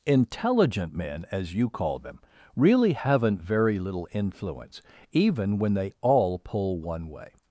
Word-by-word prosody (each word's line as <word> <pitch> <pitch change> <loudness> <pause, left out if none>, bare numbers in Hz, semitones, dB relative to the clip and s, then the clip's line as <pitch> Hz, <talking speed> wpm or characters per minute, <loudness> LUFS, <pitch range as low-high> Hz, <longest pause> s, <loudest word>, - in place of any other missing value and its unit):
'Intelligent 140 - +2
men,' 85 0 -7
as 95 -3 -5
you 120 +4 +1
call - - -4
them, - - -16 0.4
really 210 - +6
haven't 115 - +1
very 110 +3 +1
little 90 -2 -6
influence, 100 -3 -7 0.3
even 155 - +2
when 105 0 +1
they 95 0 -3
all 120 -9 +3
pull 95 -1 -4
one 80 0 -8
way. 75 -2 -16
100 Hz, 145 wpm, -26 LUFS, 90-130 Hz, 0.4 s, really